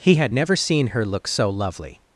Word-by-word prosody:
He 185 -1 +7
had 155 -8 +1
never 155 +10 +1
seen 155 -8 +1
her 110 0 -2
look 100 0 -6
so 105 - +1
lovely. 100 -3 -7
120 Hz, 225 wpm, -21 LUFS, 100-155 Hz, -, He